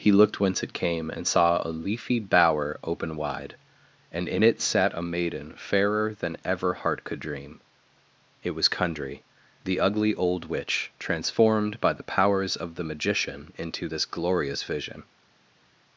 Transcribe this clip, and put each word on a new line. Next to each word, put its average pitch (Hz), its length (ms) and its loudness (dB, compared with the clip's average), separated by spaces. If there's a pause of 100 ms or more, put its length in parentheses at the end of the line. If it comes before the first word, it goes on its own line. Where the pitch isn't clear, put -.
He 104 100 6
looked 104 280 8
whence 95 240 2
it - 100 -8
came 82 380 -2
and 87 160 -6
saw 85 360 4
a 82 60 -4
leafy 95 480 -2
bower 85 680 2
open 82 320 -4
wide, 73 400 -6 (560)
and 87 160 -2
in 95 140 0
it 113 180 4
sat - 380 0
a 87 60 -4
maiden 85 520 -4
fairer 104 600 0
than 82 280 -6
ever 90 300 0
heart 80 300 -2
could 78 160 -6
dream. 71 400 -10 (840)
It 85 140 -4
was 82 120 -2
Kundry, 76 540 -4 (420)
the 92 160 0
ugly 104 360 2
old 90 300 0
witch, 78 520 -4
transformed 104 800 2
by 82 140 2
the - 80 -8
powers 98 540 2
of 85 220 -8
the 87 60 -4
magician 76 760 -4
into 82 300 -6
this 78 200 -4
glorious 85 580 -2
vision. - 400 -6 (920)